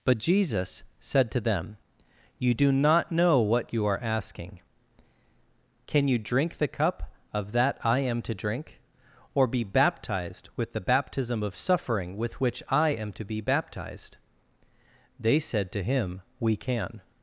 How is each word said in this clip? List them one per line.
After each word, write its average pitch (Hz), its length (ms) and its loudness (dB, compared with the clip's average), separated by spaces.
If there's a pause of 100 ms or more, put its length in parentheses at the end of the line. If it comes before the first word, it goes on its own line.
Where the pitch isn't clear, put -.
But 127 140 2
Jesus 147 640 0 (160)
said 127 320 2
to 123 80 0
them, 104 380 -2 (640)
"You 123 140 2
do 139 200 4
not 151 400 2
know 165 280 4
what 113 340 0
you 110 100 0
are 101 180 2
asking. 104 580 -6 (1300)
Can 143 220 2
you 127 100 4
drink 127 400 0
the 151 100 0
cup - 440 -2 (220)
of 104 180 -4
that 123 320 2
I 120 160 2
am 120 220 -2
to 113 120 -4
drink, 107 460 -6 (540)
or 135 120 4
be 117 180 -2
baptized 101 920 -2
with - 160 -4
the - 80 -4
baptism 120 640 0
of 101 120 -4
suffering 101 600 0
with 113 240 -4
which 127 300 -2
I 151 200 2
am 107 240 -2
to 107 120 -8
be 107 160 -4
baptized?" 101 800 -6 (1000)
They 117 220 2
said 101 320 -2
to 101 100 -2
him, 95 400 -2 (160)
"We 113 160 2
can." - 480 -4 (200)